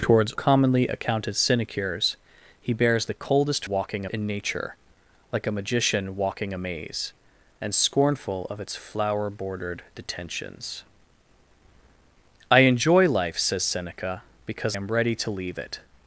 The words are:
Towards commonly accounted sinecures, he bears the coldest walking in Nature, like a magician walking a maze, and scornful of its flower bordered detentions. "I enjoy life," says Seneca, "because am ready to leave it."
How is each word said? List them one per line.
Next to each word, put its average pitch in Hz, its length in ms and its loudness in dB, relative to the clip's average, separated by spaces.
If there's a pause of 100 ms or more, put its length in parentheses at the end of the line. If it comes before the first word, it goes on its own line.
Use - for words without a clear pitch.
Towards 110 320 4
commonly 131 560 4
accounted 110 480 -4
sinecures, 101 800 -2 (440)
he 123 120 -2
bears 117 320 2
the - 80 -6
coldest 143 540 0
walking 98 400 -4
in 104 180 -4
Nature, - 520 -6 (540)
like 113 140 -2
a 110 60 0
magician 101 640 0
walking 98 380 -2
a 92 40 -4
maze, 90 540 -6 (500)
and 104 140 -4
scornful 135 760 0
of 104 120 -8
its - 160 -8
flower 104 520 -2
bordered 95 540 -8 (100)
detentions. - 920 -10 (1700)
"I 127 120 10
enjoy 156 480 6
life," 90 280 0
says - 280 0
Seneca, 92 580 -6 (220)
"because 107 320 -4
am 98 160 -6
ready 117 280 2
to - 140 -4
leave 92 280 -4
it." - 240 -10 (240)